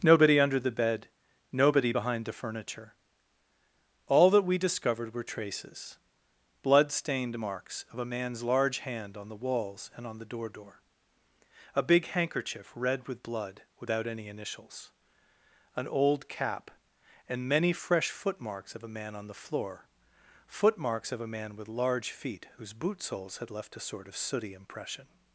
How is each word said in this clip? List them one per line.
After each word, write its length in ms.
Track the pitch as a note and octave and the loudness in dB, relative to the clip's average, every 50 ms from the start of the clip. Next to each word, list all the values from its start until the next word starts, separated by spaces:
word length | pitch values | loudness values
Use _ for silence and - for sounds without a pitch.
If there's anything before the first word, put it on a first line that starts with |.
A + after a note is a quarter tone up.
| - | 10
Nobody 360 | D#3+ E3 D3+ D#3 D3+ D3 C#3+ | 10 10 10 10 8 8 6
under 200 | C#3+ C#3 C3+ C3 | 6 6 4 2
the 120 | A#2+ B2+ | 0 0
bed, 380 | A2+ B2 A#2 A2+ A2+ A2 - - _ _ _ _ _ _ _ _ | 0 2 2 2 2 0 -4 -14 _ _ _ _ _ _ _ _
nobody 420 | - B2+ C3+ D3 C#3+ C#3 A#2+ A#2+ | 2 6 6 6 6 6 4 4
behind 340 | A#2 B2 G#2+ B2 A#2+ A2+ A2+ | 2 2 0 0 -2 -2 -4
the 60 | A2+ | -6
furniture! 640 | G#2+ - - A2+ A2 A2+ G#2 - - - A2 G#2+ _ _ _ _ _ _ _ _ _ _ _ _ _ _ _ _ _ _ _ _ _ _ _ | -8 -6 -8 -6 -6 -6 -8 -10 -12 -12 -14 -18 _ _ _ _ _ _ _ _ _ _ _ _ _ _ _ _ _ _ _ _ _ _ _
All 240 | - C3+ D3 F3 F#3 | 4 8 8 10 10
that 140 | F#3+ G#3 F#3+ | 8 6 6
we 120 | F3+ F#3 | 6 2
discovered 560 | F3+ F3+ F3 - - - B2+ A#2 A2 A#2 A2 | 2 2 -2 -2 0 0 0 0 0 -4 -6
were 120 | G#2+ A#2+ A2+ | -6 -8 -8
traces, 760 | - - - G#2+ G2+ - - - - - - - - - _ _ _ _ _ _ _ _ _ _ _ _ _ | -6 -6 -6 -6 -6 -8 -10 -12 -14 -16 -16 -16 -16 -18 _ _ _ _ _ _ _ _ _ _ _ _ _
blood 300 | - C3+ C#3 C#3+ D3+ D3 | 4 6 8 8 8 6
stained 480 | - - - - C#3 C3 B2+ A#2+ A#2 | -2 -6 -4 -2 -2 -2 -2 -4 -4
marks 480 | A#2 A2+ G2+ F#2+ F#2 _ - - - - _ - | -6 -4 -6 -6 -8 _ -12 -14 -14 -12 _ -8
of 60 | A#2+ | -8
a 120 | B2 B2 | -6 -4
man's 320 | B2 B2 B2+ B2 A#2+ A2+ A#2+ | -4 -4 -4 -6 -6 -4 0
large 360 | A#2+ B2+ C3 C3+ C3+ B2+ - | 2 4 4 4 2 0 -4
hand 360 | - C#3 B2 A2+ G#2 G2+ G2 | -8 -8 -8 -8 -10 -10 -12
on 140 | G#2 G2+ G#2 | -12 -12 -12
the 80 | A2 | -10
walls 540 | G#2 A#2+ B2+ B2+ A#2+ G#2+ G2 G2+ G2 - - - | -6 -4 -2 -2 -2 -2 -4 -8 -12 -16 -16 -14
and 100 | - A#2+ | -12 -10
on 120 | A#2 A2 | -10 -10
the 100 | A2 A2+ | -12 -10
door 220 | G#2+ B2 A#2 A2+ A2 | -10 -8 -8 -8 -8
door; 320 | G2+ G#2+ G#2 G2+ - _ _ _ _ _ _ _ _ _ _ _ _ _ _ _ _ - - - _ | -10 -12 -16 -18 -20 _ _ _ _ _ _ _ _ _ _ _ _ _ _ _ _ -20 -20 -4 _
a 100 | C#3 C3 | -2 4
big 240 | C3 E3+ F3 E3+ | 4 4 4 4
handkerchief 680 | - - F3+ E3+ E3 - C3 - - - A2+ G2 - - | 0 -2 -2 -2 -2 -4 -6 -6 -4 -10 -10 -14 -14 -8
red 320 | A#2 B2 B2+ C3 B2+ B2 | -2 0 0 0 -2 -4
with 160 | - B2+ A2+ - | -8 -10 -8 -6
blood, 380 | A#2+ A#2 A2+ G#2 F#2+ G2 - - _ _ _ | -6 -4 -4 -4 -6 -10 -16 -20 _ _ _
without 260 | B2 A2 A2 A2+ A2+ | -4 -2 -2 -2 -2
any 220 | A#2 A2+ A2+ G#2 | -4 -6 -8 -10
initials, 640 | G#2 G#2 G#2+ G#2+ - - - G#2+ - - - - - _ _ _ _ _ _ _ _ _ _ _ _ _ _ _ _ _ | -12 -12 -10 -10 -10 -10 -12 -14 -18 -18 -18 -18 -20 _ _ _ _ _ _ _ _ _ _ _ _ _ _ _ _ _
an 100 | - C3 | -8 -6
old 400 | - - C3+ C#3 C#3+ D3 C#3 - | -2 2 4 4 4 4 2 -4
cap, 440 | - - - C#3 A#2 G2+ G2 _ - - _ _ _ _ _ _ _ - - _ - | -12 -6 -4 -2 -2 -2 -6 _ -16 -20 _ _ _ _ _ _ _ -20 -20 _ -8
and 180 | B2+ B2 B2+ | -6 -6 -2
many 240 | B2+ C#3+ D#3 E3+ F3 | 2 2 4 4 2
fresh 380 | E3+ - - - F3+ E3 - - | 0 -2 0 2 2 2 2 -2
footmarks 680 | - - - G3 F3+ - A#2+ A2 G2 G2 F#2+ - - | -8 -4 -4 -4 -4 -4 -8 -8 -8 -8 -10 -12 -14
of 80 | A2 A#2 | -12 -12
a 80 | A2+ | -10
man 240 | A2 A2 G#2+ G#2+ G#2+ | -10 -10 -10 -8 -10
on 120 | G#2 G2+ | -10 -12
the 140 | G#2 G2+ - | -12 -14 -14
floor, 460 | - - D3+ C#3 G#2+ G2 F#2 - - _ _ _ _ _ _ _ _ - - - _ | -10 -4 -4 -2 -2 -4 -8 -12 -18 _ _ _ _ _ _ _ _ -20 -20 -20 _
footmarks 680 | _ - - - G#3+ G#3+ - D3 A#2+ A2+ A2+ - - B2 | _ -4 4 4 4 4 4 -2 -2 -2 -2 -4 -6 -6
of 80 | A2+ | -6
a 100 | A#2 A2+ | -6 -6
man 240 | A2 A2 G#2+ G#2+ G#2 | -6 -8 -8 -8 -10
with 140 | G#2 G#2+ G#2+ | -12 -12 -8
large 420 | A2 A#2+ B2 B2+ B2+ B2 A2 - | -4 0 0 2 0 0 -2 -6
feet 360 | - - - C3 G#2 F2+ - - - | -12 -8 -8 -8 -8 -8 -12 -20 -16
whose 160 | - A#2 G2+ G#2+ | -14 -14 -14 -10
boot 280 | A2 C#3+ F#3+ G#3 - | -6 -6 -6 -6 -6
soles 360 | - - A2+ G2 F#2+ F#2+ - | -8 -8 -8 -8 -8 -10 -10
had 120 | - A#2+ - | -12 -10 -8
left 280 | G#2+ G#2 G#2 - - | -8 -10 -10 -10 -14
a 100 | A2+ - | -12 -10
sort 220 | - - G2 F#2+ G2 | -10 -10 -10 -12 -12
of 80 | - | -10
sooty 340 | - - - - B2 G#2+ G2+ | -8 -6 -4 -4 -4 -6 -8
impression. 540 | F#2+ F#2 G2 - - A2 G2 - - - C3+ _ _ _ _ _ | -12 -14 -18 -14 -14 -12 -10 -10 -12 -14 -14 _ _ _ _ _